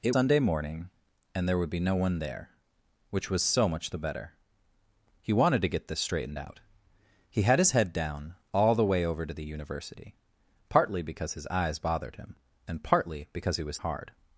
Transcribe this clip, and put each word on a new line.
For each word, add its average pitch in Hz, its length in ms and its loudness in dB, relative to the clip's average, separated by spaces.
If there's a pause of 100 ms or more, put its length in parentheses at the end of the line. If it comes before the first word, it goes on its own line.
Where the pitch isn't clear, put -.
It 123 120 4
Sunday 131 300 4
morning 80 500 0 (460)
and 92 120 0
there 90 100 4
would 85 120 0
be 87 80 -2
no 92 160 2
one 92 240 2
there, 73 320 -6 (640)
which - 180 -2
was 92 140 0
so 113 240 2
much 80 240 -4
the 87 60 -6
better. 78 340 -6 (880)
He 113 100 -2
wanted 123 300 4
to 92 60 2
get 78 180 -2
this 82 140 -6
straightened 73 400 -4
out. - 240 -12 (680)
He - 120 -2
had 123 180 6
his 180 140 4
head 107 180 2
down 78 440 -6 (180)
all 107 220 6
the 110 100 4
way 92 200 4
over 82 200 -2
to 76 80 -8
the 76 100 -8
university, 76 720 -10 (540)
partly 98 340 2
because 80 300 -6
his 76 140 -12
eyes 85 320 0
bothered 82 360 -2
him - 220 -16 (320)
and 82 160 -6
partly 82 480 0
because 87 240 -2
he 78 80 -6
was 73 120 -8
hard. - 380 -6 (240)